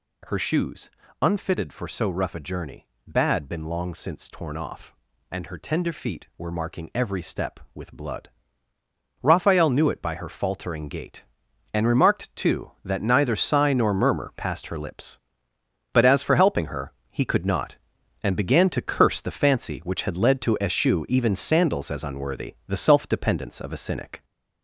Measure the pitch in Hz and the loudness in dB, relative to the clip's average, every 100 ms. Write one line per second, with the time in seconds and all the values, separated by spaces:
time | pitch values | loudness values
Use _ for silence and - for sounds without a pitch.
0 | _ _ - 98 - 156 76 - - _ | _ _ -4 -2 0 0 0 -6 -14 _
1 | - _ 151 202 - 170 80 - 87 - | -20 _ 0 0 0 -2 -2 -6 -8 -2
2 | 104 87 92 85 78 90 78 57 _ _ | -2 0 -2 -4 -6 -6 -6 -10 _ _
3 | - 98 151 92 69 82 78 85 90 87 | -4 0 2 0 -2 -6 -4 -4 -4 -6
4 | 95 76 - - 80 73 73 - - _ | -8 -8 -12 -8 -8 -6 -8 -10 -18 _
5 | _ _ _ 92 85 87 - 165 170 156 | _ _ _ -10 -8 -12 -4 -2 -2 -4
6 | 113 85 - - 85 85 80 - 80 120 | -6 -6 -12 -10 -6 -4 -4 -6 -6 -4
7 | 117 95 - - 71 - - - 71 62 | -2 -2 -4 -4 -4 -6 -16 -14 -14 -8
8 | 73 64 - _ _ _ _ _ _ _ | -8 -8 -12 _ _ _ _ _ _ _
9 | _ _ 131 175 202 185 160 127 151 - | _ _ 4 6 6 4 4 4 2 0
10 | 82 80 80 - 95 98 92 80 73 82 | -4 -6 -10 -4 -2 -2 -4 -6 -6 -8
11 | 64 - _ _ _ _ _ 107 110 120 | -10 -16 _ _ _ _ _ 0 2 6
12 | 185 202 - - 170 78 - _ - 95 | 4 2 -10 -2 -2 -2 -6 _ -4 -2
13 | 107 127 135 107 - 147 143 131 110 98 | 2 2 2 0 2 2 2 2 2 2
14 | 131 85 55 - 92 85 - 80 76 - | 2 0 -4 -6 -4 -4 -6 -6 -8 -8
15 | - - _ _ _ _ _ _ _ 120 | -12 -14 _ _ _ _ _ _ _ 6
16 | 123 139 - 131 190 - 76 76 - _ | 6 4 4 4 4 4 -2 -6 -8 _
17 | _ - 135 101 92 85 - - _ _ | _ -4 0 0 0 -2 -2 -14 _ _
18 | _ _ 101 92 92 143 185 - - - | _ _ -2 0 2 4 4 0 -6 2
19 | 180 - - - 143 131 - 78 80 92 | 2 2 -6 0 2 2 -2 -6 -4 -4
20 | - 87 117 135 - 110 92 - 135 90 | -2 2 2 2 0 0 0 0 2 0
21 | 73 127 117 95 - 160 175 76 - 73 | 2 0 2 0 2 2 2 0 -4 -4
22 | 73 67 69 62 58 - - 95 - 143 | -4 -4 -6 -6 -8 -12 -4 2 6 4
23 | - - - 82 65 - - 78 - 73 | 4 -2 0 0 -2 -8 -6 -4 -2 -4
24 | - - _ _ _ _ | -8 -16 _ _ _ _